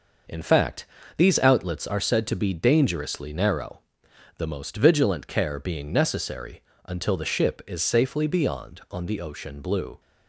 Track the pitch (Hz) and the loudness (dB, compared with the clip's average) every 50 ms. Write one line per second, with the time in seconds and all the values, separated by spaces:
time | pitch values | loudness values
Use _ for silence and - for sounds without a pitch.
0 | _ _ _ _ _ - 85 82 82 - 160 139 85 - - - - _ - - | _ _ _ _ _ -10 -8 -8 2 4 4 4 4 0 -4 -12 -18 _ -20 -20
1 | - - - - 170 190 - - - 127 131 - - 90 80 - - - 101 101 | -20 -12 0 4 4 4 4 6 6 6 6 6 2 -2 -6 -4 -4 -4 -2 -2
2 | - - 123 113 110 - 120 90 107 98 92 80 - 120 147 160 143 101 87 78 | 0 2 0 0 0 -2 -2 0 0 0 0 2 2 4 4 4 4 2 0 -4
3 | 71 - - - 69 73 76 82 101 107 87 73 58 53 - - _ _ _ _ | -6 -8 -8 -8 -8 -8 -2 0 2 2 2 0 -4 -8 -12 -16 _ _ _ _
4 | _ _ _ - - - _ - 82 78 76 69 69 - - 104 113 160 165 147 | _ _ _ -20 -20 -20 _ -6 -4 -4 -4 -6 -8 -10 -2 6 6 6 8 8
5 | 139 104 90 73 - - - 110 90 76 73 71 - 90 82 76 71 73 80 135 | 4 2 2 0 -4 -4 -2 0 0 0 -4 -4 -4 -4 -4 -4 -6 0 0 2
6 | 160 - - 90 - - 67 64 62 58 - - _ _ _ _ _ - 92 87 | 2 2 -2 -6 -6 -6 -8 -10 -10 -12 -14 -18 _ _ _ _ _ -8 -6 -4
7 | - - 98 82 78 - - - 170 101 - - - - - - - - - 120 | 0 -2 0 0 -2 -4 0 0 0 0 0 -4 -10 -8 -6 -4 -2 2 2 2
8 | 131 - - 151 156 151 160 175 151 101 67 62 53 55 - - - _ - 90 | 2 2 0 -2 -2 0 0 0 0 0 -2 -4 -8 -14 -16 -18 -14 _ -8 -6
9 | 87 90 107 90 85 78 71 - - 76 71 73 73 85 101 95 71 62 62 - | -4 -4 -4 -4 -4 -8 -10 -10 -10 -10 -10 -8 -4 -2 -2 -2 -2 -4 -10 -16
10 | _ _ _ _ _ | _ _ _ _ _